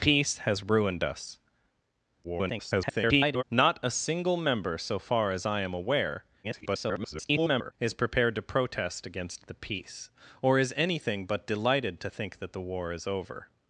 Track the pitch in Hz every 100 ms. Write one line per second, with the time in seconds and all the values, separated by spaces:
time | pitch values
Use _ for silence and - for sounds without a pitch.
0 | 151 143 143 - - 101 98 110 101 87
1 | 78 - - - _ _ _ _ _ _
2 | _ _ 85 87 92 110 - 101 - -
3 | 117 139 147 131 - 120 151 - 123 -
4 | - 165 180 175 156 117 90 82 - 101
5 | - 117 104 92 104 104 95 90 92 139
6 | 87 73 _ _ 107 - - 98 110 101
7 | 104 - - 147 165 131 - _ 117 -
8 | 120 127 120 110 - 135 127 - 90 -
9 | 95 92 90 - - - - 95 - -
10 | - _ - - 131 131 131 135 175 165
11 | - 101 92 104 - 104 117 135 117 82
12 | 98 - 104 - 92 98 92 92 87 85
13 | 98 98 82 50 - _